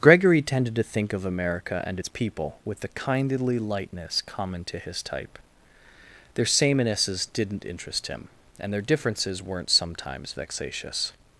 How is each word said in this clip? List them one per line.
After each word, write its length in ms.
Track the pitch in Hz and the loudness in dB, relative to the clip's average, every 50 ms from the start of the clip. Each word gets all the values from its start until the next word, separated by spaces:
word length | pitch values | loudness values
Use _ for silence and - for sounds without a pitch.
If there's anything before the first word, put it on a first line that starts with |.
Gregory 400 | - 147 170 180 190 185 170 156 | 12 12 10 10 8 6 6 6
tended 320 | 143 - 135 131 127 117 113 | 4 2 0 0 0 2 2
to 80 | 117 | 0
think 320 | 110 - - 110 104 104 104 | -2 0 0 -2 0 0 -2
of 120 | 98 92 | -2 -2
America 580 | 95 92 90 90 87 87 87 - - 95 87 - | -2 -2 0 0 -2 -2 -2 -4 -4 -4 -4 -4
and 140 | - 95 | -4 -6
its 120 | 90 90 - | -6 -6 -8
people 500 | _ - 123 104 - - 78 71 - - _ | _ -4 -4 -4 -2 -4 -6 -6 -6 -8 _
with 160 | 110 104 - | -8 -8 -6
the 60 | - - | -8 -10
kindly 720 | - - - 143 131 131 135 135 135 127 127 127 123 117 | -8 -6 -2 0 0 0 0 0 0 0 0 0 0 0
lightness 640 | 110 107 104 98 - - - 90 82 76 - - | 0 -2 -2 -4 -4 -8 -10 -12 -10 -4 -4 -4
common 400 | - - - - 98 92 92 87 | -4 -4 -6 -6 -4 -4 -4 -6
to 160 | 85 - - 78 | -6 -8 -10 -8
his 240 | - 90 87 - | -8 -8 -8 -8
type. 360 | - - - 69 - - - - - _ _ _ _ - - - - - - - - - - - - - - | -8 -6 -8 -8 -8 -10 -16 -20 -20 _ _ _ _ -20 -20 -20 -20 -20 -20 -20 -20 -20 -20 -20 -20 -6 -2
Their 100 | - 120 | 0 2
samenesses 800 | - - - 151 143 139 135 123 113 104 - - - 95 90 - - | 2 4 4 4 4 4 4 4 2 2 0 0 -2 -2 -4 -4 -4
didn't 320 | - - 110 98 101 95 - | -2 -2 -2 -2 -2 -6 -6
interest 440 | - 87 80 - - - - - - | -8 -10 -10 -10 -6 -6 -6 -6 -6
him, 200 | 69 57 - - - - - - _ - | -10 -10 -12 -16 -20 -20 -20 -20 _ -10
and 140 | - 101 104 | -6 -4 -4
their 80 | 104 | -4
differences 600 | 104 123 156 151 - 123 104 - - 98 95 92 | 2 2 0 2 2 -2 -2 -2 -4 -4 -4 -6
weren't 280 | 92 92 95 90 73 - | -6 -6 -6 -6 0 4
sometimes 640 | - - 87 85 82 - - 67 67 - - - - | 4 4 4 2 -6 -8 -8 -8 -8 -8 -10 -10 -8
vexatious. 800 | 65 69 - - - 71 67 - - - - - - - - - _ - _ _ | -8 -8 -8 -6 -6 -6 -6 -6 -8 -10 -8 -6 -4 -6 -6 -8 _ -20 _ _